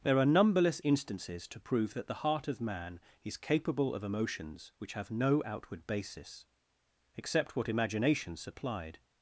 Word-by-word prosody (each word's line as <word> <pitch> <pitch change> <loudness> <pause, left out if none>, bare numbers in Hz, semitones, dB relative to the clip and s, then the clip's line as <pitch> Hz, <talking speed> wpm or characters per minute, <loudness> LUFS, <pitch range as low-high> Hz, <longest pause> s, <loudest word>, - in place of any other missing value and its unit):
There 135 -1 +5
are 135 - +6
numberless 180 +2 +6
instances 105 -12 -1
to - - -13
prove 110 -5 -1
that - - -7
the - - -4
heart 155 0 -1
of 135 -4 -4
Man 90 -6 -6 0.2
is - - -7
capable 150 -3 0
of 100 - -6
emotions 100 -7 -4
which - - -10
have 100 - -7
no 135 +6 +3
outward 105 -6 -9
basis, 100 -2 -7 0.7
except - - -1
what 115 -1 -1
Imagination 115 - +1
supplied. 80 +1 -8
115 Hz, 155 wpm, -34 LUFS, 100-145 Hz, 0.7 s, are